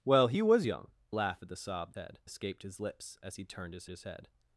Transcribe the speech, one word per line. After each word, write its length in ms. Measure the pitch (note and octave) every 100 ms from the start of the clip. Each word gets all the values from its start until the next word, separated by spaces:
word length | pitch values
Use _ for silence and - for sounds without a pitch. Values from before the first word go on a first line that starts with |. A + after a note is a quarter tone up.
Well, 240 | C3 C3+ B2
he 140 | E3
was 260 | A3 A#3
young; 240 | C3+ C#2+ - _ _
laugh 260 | G#2+ G2 F2
at 80 | F2+
the 60 |
sob 400 | F#2 - F2+ E2+
head 260 | F#2+ F2 -
escaped 380 | - - G2 F2+
his 180 | G2 F#2
lips 380 | G#2 - - -
as 140 | F#2+ F#2+
he 80 |
turned 300 | F#2+ - F2+
his 140 | F2+ -
his 140 | F2+
head. 260 | G2 - - _ _